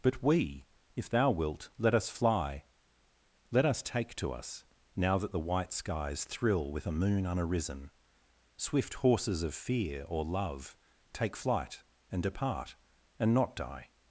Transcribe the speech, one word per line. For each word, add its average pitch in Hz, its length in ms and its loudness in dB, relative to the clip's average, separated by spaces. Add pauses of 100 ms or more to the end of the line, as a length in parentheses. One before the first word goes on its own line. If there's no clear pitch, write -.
but - 220 2
we, 120 420 2 (300)
if - 140 -6
thou 127 200 4
wilt, 78 480 0
let 113 160 4
us 113 160 2
fly; 85 540 0 (880)
Let 131 140 4
us 143 160 0
take - 340 -4
to 73 160 -2
us, - 340 -10 (300)
now 95 220 4
that 101 140 -2
the 87 80 0
white 87 320 0
skies 73 540 -4
thrill 90 460 2
with 76 160 -4
a 90 40 -2
moon 95 340 2
unarisen, 82 680 -2 (680)
Swift - 380 -2
horses 104 480 2
of 78 100 -2
fear 78 540 -4
or 80 180 -2
love, 82 520 -4 (360)
take 110 220 -4
flight - 480 -4 (280)
and 90 120 -2
depart 95 520 -4 (440)
and 113 140 4
not 123 220 2
die. 65 360 -8 (180)